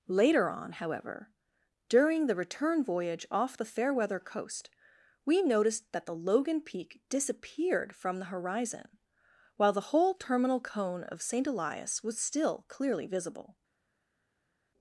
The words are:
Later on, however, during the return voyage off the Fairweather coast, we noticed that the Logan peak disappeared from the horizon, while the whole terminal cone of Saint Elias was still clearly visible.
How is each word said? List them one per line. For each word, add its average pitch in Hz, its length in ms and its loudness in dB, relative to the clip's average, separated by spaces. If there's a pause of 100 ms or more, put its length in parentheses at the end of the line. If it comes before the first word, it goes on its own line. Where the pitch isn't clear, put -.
Later 208 420 4
on, - 240 -8
however, - 580 -8 (580)
during 302 380 4
the 214 80 2
return 285 480 -2
voyage 175 460 -4
off 247 280 -2
the 226 80 -6
Fairweather 233 540 -2
coast, - 500 -10 (560)
we 339 160 4
noticed 220 500 2
that 175 140 -6
the 170 100 -8
Logan 269 460 2
peak - 480 -12
disappeared - 880 -2
from 185 240 -6
the 185 60 -8
horizon, 185 720 -6 (600)
while 202 160 6
the 196 160 -2
whole 359 260 6
terminal 254 460 2
cone 180 440 -4
of - 160 -10
Saint 262 260 -2
Elias 170 560 -4
was 226 160 -4
still 277 500 -2
clearly 254 380 -2
visible. - 500 -6 (1200)